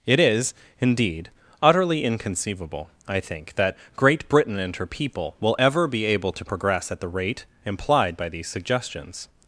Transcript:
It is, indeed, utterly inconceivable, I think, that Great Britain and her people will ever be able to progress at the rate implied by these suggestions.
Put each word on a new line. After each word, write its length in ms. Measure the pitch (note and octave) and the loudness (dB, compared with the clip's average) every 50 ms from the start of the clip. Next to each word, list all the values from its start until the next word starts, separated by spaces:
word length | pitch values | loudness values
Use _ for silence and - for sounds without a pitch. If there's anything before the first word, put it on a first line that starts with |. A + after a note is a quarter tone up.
| _ | _
It 140 | - B2 D3 | 4 4 6
is, 340 | F3 B2+ G#2+ A2+ B2+ - - - - - _ _ | 6 4 4 2 0 -2 -6 -10 -20 -20 _ _
indeed, 500 | B2+ B2+ A#2+ A#2 A#2 F#2 D#2+ D#2+ E2+ - _ _ _ _ - _ | 2 2 4 4 2 0 0 -6 -10 -14 _ _ _ _ -6 _
utterly 420 | D3+ D3+ D#3+ F#3 F#3 E3+ E3 D3+ C#3 | 6 6 6 6 2 0 0 -2 0
inconceivable, 880 | A#2+ A2+ A2 - A2 F#2+ - - A2 G2+ F#2 F2 D2+ D2 D2 D2+ - _ _ _ | -2 -2 -2 -4 -4 -4 -4 -4 -4 -6 -6 -8 -8 -8 -10 -10 -10 _ _ _
I 120 | - G2 F#2+ | -4 -4 -4
think, 360 | - - F2 D#2 D2+ - - | -4 -4 -12 -12 -12 -8 0
that 220 | - - G2 - - - - _ | 0 0 0 0 -6 -20 -18 _
Great 320 | - C3+ C3+ D3+ D#3 - | 2 4 4 4 2 0
Britain 300 | - C#3+ D3 - - G#2 | 4 4 4 4 4 -2
and 180 | G2 F#2+ F2+ F2 | -4 -4 -4 -4
her 100 | - F#2 | -6 -8
people 480 | - - - D3 B2+ _ F2+ E2 D2+ - _ | -8 -6 -6 -6 -6 _ -4 -6 -6 -6 _
will 180 | G#2 A2 A#2 - | 0 0 2 4
ever 280 | B2+ C#3 C#3 E3+ F3 | 4 4 4 2 0
be 180 | D3 B2 A2 G#2+ | 0 0 -2 0
able 260 | G#2+ G#2+ G2 G2 F#2+ - | 2 0 0 0 -2 -4
to 120 | - F#2 | -4 -8
progress 460 | - G#2 E2+ F#2+ G2 F#2+ F2+ - - | -8 -6 -2 0 0 0 0 -2 -6
at 100 | G2 - | -8 -8
the 80 | - F2 | -8 -6
rate 360 | F2 F#2 F#2 G2 - - - _ _ _ _ | -4 -4 -4 -4 -4 -6 -12 _ _ _ _
implied 500 | G#2+ G2+ - - - D3 C#3 G#2+ F2 E2 | -8 -8 -6 0 2 2 4 2 0 -2
by 140 | - F2 E2 | -6 -8 -8
these 180 | E2+ E2 E2 | -6 -8 -10
suggestions. 840 | - - G2 F2 - B2 B2+ - - - - D2 F2+ F2+ - - _ _ _ _ | -8 -8 -8 -4 -2 -2 -2 -2 -6 -12 -12 -12 -12 -16 -16 -18 _ _ _ _